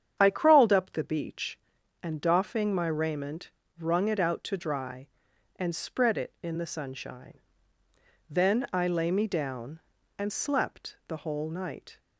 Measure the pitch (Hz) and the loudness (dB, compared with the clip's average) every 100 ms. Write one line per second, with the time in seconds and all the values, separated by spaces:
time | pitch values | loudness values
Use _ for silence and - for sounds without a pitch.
0 | _ _ 202 202 311 302 226 196 185 - | _ _ 4 6 8 8 8 4 2 -6
1 | 147 156 104 - - - _ _ _ _ | -2 -4 -4 -8 -10 -10 _ _ _ _
2 | 165 156 170 175 196 226 208 190 170 156 | -8 -2 2 2 2 -2 0 0 0 0
3 | 160 147 143 160 - _ _ - 165 170 | -2 -2 -6 -8 -14 _ _ -6 0 0
4 | 208 208 170 170 - 185 160 139 127 127 | 2 0 0 -2 -6 -6 -4 -4 -6 -10
5 | 139 _ _ _ _ _ 180 165 - - | -16 _ _ _ _ _ -4 -4 -8 0
6 | 240 165 - _ 170 160 170 - 135 131 | 2 2 -4 _ -6 -4 -4 -6 -8 -8
7 | 127 123 131 - _ _ _ _ _ _ | -12 -12 -18 -20 _ _ _ _ _ _
8 | _ _ _ 151 190 220 - 180 175 170 | _ _ _ 2 4 2 0 -2 0 0
9 | 165 190 214 165 139 127 120 160 _ _ | 0 0 0 -2 -2 -6 -10 -12 _ _
10 | _ - 202 - - 277 143 - - - | _ -8 -6 -6 -2 -2 -2 -6 -20 -20
11 | - 156 165 151 156 170 185 123 - - | -12 -8 -6 -4 -4 -6 -6 -8 -14 -20
12 | _ | _